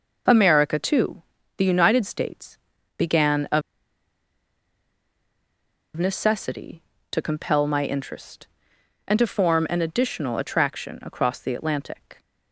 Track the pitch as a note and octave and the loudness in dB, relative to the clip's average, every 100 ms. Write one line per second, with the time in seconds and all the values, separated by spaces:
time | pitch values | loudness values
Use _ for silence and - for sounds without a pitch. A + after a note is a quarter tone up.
0 | _ _ - A3+ F#3+ D3+ D3 D3+ - C#4+ | _ _ 2 4 6 4 4 -2 0 0
1 | F3+ - _ _ _ - F#3+ F3+ F3+ B3 | 0 -4 _ _ _ -2 0 4 4 4
2 | G3+ - C3 - - - _ _ _ - | 0 -6 -6 -6 -20 -20 _ _ _ -6
3 | E3+ D#3+ D3 D3 C#3+ D#3 - _ _ _ | 0 2 2 0 0 -2 -2 _ _ _
4 | _ _ _ _ _ _ _ _ _ _ | _ _ _ _ _ _ _ _ _ _
5 | _ _ _ _ _ _ _ _ _ D#3+ | _ _ _ _ _ _ _ _ _ -4
6 | F#3 - G#3+ G#3+ - - - D#3+ _ _ | -4 0 -2 -2 -6 -10 -12 -16 _ _
7 | _ - - D#3 - D3+ D3 D3 C#3+ C#3 | _ -4 -2 -6 0 0 2 0 -2 -4
8 | - - - - - _ _ _ _ _ | -6 -14 -16 -20 -20 _ _ _ _ _
9 | - G#3+ A#3 - F3+ E3 D#3+ F3 E3 A#3+ | -4 0 0 2 2 2 2 -2 -2 -2
10 | B3+ - C3+ A2+ - - C#3+ - - - | -2 -2 -4 -2 -2 0 0 -2 -12 -12
11 | - - B2+ - - B2 D#3 D3 - - | -14 -2 -2 -2 -6 -4 -2 -4 -6 -16
12 | _ - _ _ _ | _ -20 _ _ _